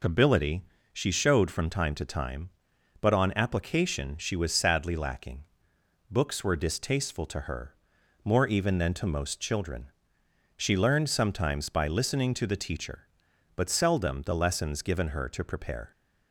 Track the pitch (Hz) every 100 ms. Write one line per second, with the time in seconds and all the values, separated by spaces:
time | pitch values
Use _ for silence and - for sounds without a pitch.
0 | 87 82 143 104 73 85 - _ _ -
1 | 101 87 143 135 90 - 82 95 80 73
2 | 73 78 64 67 87 _ _ _ _ _
3 | 107 101 95 95 80 - - 165 180 -
4 | 67 76 - 90 82 - 92 80 80 80
5 | 71 65 - 67 - _ _ _ _ _
6 | _ 110 147 - 101 82 80 - - 139
7 | - - 78 - - 64 62 _ _ _
8 | _ _ 104 120 131 104 98 92 85 87
9 | 95 73 71 - - 110 90 62 62 _
10 | _ _ _ _ _ _ - 95 110 147
11 | 151 - 107 - 78 73 - - 76 87
12 | 131 139 127 123 104 98 - 78 - -
13 | _ _ _ _ _ - 90 - 170 160
14 | 90 67 73 85 87 - 78 71 - 90
15 | 80 73 64 - - 90 - 60 57 _
16 | _ _ _